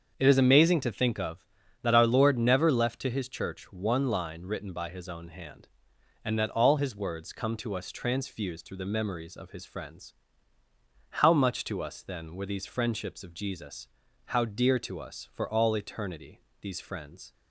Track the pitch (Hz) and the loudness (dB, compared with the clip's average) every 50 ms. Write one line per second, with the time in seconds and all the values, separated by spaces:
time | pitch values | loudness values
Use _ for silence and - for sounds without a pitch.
0 | _ _ _ _ 135 135 135 135 131 127 131 147 165 165 180 151 - 123 104 - | _ _ _ _ 6 6 8 8 8 8 8 8 8 6 4 2 0 -2 -2 0
1 | 127 123 110 - 92 82 82 - _ _ _ _ _ _ _ _ - 120 117 117 | 0 0 0 -2 -4 -6 -6 -10 _ _ _ _ _ _ _ _ 0 6 6 8
2 | 117 113 120 131 139 143 135 120 117 120 127 135 156 165 135 117 117 117 - _ | 6 8 6 6 6 6 4 4 4 4 4 6 4 4 4 4 0 0 -2 _
3 | - 127 113 139 127 - - - 107 90 80 - - - - 90 92 107 120 131 | -4 -2 -2 -2 -6 -6 -4 -4 -4 -4 -4 -8 -16 -16 -10 -2 0 0 2 2
4 | 139 131 107 92 85 80 80 82 87 92 107 92 98 98 87 87 85 85 90 92 | 2 0 0 0 -2 -4 -8 -10 -6 -4 -4 -4 -4 -6 -6 -6 -6 -6 -8 -10
5 | 87 90 87 85 82 85 82 82 82 76 - - - _ _ _ _ _ _ _ | -8 -8 -10 -10 -10 -12 -12 -12 -12 -12 -14 -16 -20 _ _ _ _ _ _ _
6 | _ _ _ _ _ 110 110 107 110 110 - 113 117 135 151 147 143 131 107 101 | _ _ _ _ _ -2 0 0 0 -2 2 4 6 6 6 4 0 -4 -2 -4
7 | 101 90 82 80 78 - - - - 110 113 110 - 113 101 90 - - - - | -4 -4 -4 -6 -10 -12 -8 -4 -4 -4 -4 -4 -4 -4 -4 -4 -6 -8 -14 -6
8 | - 120 127 135 127 - - - 104 90 82 82 - - 95 92 92 98 107 110 | -2 -2 -2 -2 -2 -6 -6 -4 -4 -4 -4 -8 -12 -12 -10 -6 -4 -2 -2 -2
9 | 110 104 92 82 82 82 - 92 92 87 - 90 - - _ 92 80 73 80 87 | -2 -2 -4 -6 -8 -12 -12 -14 -14 -12 -12 -14 -14 -10 _ -10 -10 -10 -12 -16
10 | - - _ _ _ _ _ _ _ _ _ _ _ _ _ _ _ _ _ - | -20 -20 _ _ _ _ _ _ _ _ _ _ _ _ _ _ _ _ _ -20
11 | - _ - - - 160 170 151 131 123 110 - - - 107 92 78 78 - - | -20 _ -2 4 4 6 6 6 4 2 0 -2 -6 -6 -4 -4 -4 -6 -8 -12
12 | - - 92 85 82 80 85 92 98 95 101 95 - - - - 117 117 110 - | -10 -10 -8 -8 -8 -10 -8 -8 -6 -4 -4 -6 -6 -6 -4 -2 0 0 -2 -2
13 | - 95 - - - 87 85 - 101 98 95 80 80 73 - - - _ _ _ | -6 -8 -10 -10 -16 -14 -10 -6 -6 -6 -6 -6 -10 -14 -14 -16 -18 _ _ _
14 | _ _ _ _ _ - - 120 120 113 101 110 123 127 131 123 - - 101 80 | _ _ _ _ _ -2 0 0 0 0 0 2 2 2 2 2 -2 -6 -8 -8
15 | 67 65 - - - - _ - 107 - 113 113 113 113 110 107 101 - - - | -8 -10 -12 -16 -16 -16 _ -6 -4 0 2 2 2 4 2 0 -4 -6 -8 -6
16 | 104 95 87 76 76 69 - - _ _ _ _ - 101 90 - - - 101 85 | -6 -6 -6 -8 -12 -16 -18 -20 _ _ _ _ -8 -8 -8 -8 -8 -10 -10 -10
17 | 76 73 82 - - - _ _ _ _ | -10 -12 -16 -18 -18 -20 _ _ _ _